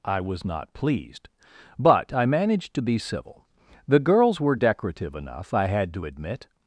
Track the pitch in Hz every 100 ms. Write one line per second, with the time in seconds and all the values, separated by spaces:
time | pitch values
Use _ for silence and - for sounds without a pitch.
0 | - 98 92 92 95 80 - - 147 120
1 | 58 - - _ _ - - - 151 92
2 | - 127 123 151 208 208 - - 120 113
3 | - 69 - - _ _ _ - - 143
4 | 139 208 240 170 143 127 117 107 101 -
5 | 82 73 69 64 92 110 98 104 95 90
6 | 78 69 78 117 - _